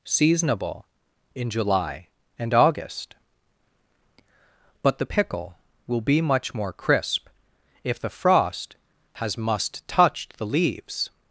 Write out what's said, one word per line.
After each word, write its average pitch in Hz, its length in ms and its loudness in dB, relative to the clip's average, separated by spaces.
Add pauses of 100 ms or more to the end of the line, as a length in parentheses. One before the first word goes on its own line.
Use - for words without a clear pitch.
Seasonable 147 800 0 (500)
in 123 140 -6
July 101 580 0 (320)
and 117 140 -2
August, - 640 2 (1700)
but 135 160 2
the 135 80 -2
pickle 90 560 -4 (280)
will 120 140 -2
be 139 200 2
much 143 340 -2
more 104 180 -4
crisp - 540 -2 (560)
if 123 160 -4
the 107 100 -6
frost 131 680 0 (380)
has 110 220 -4
must 110 520 -4
touched - 480 2
the 107 100 -6
leaves. - 640 -4 (200)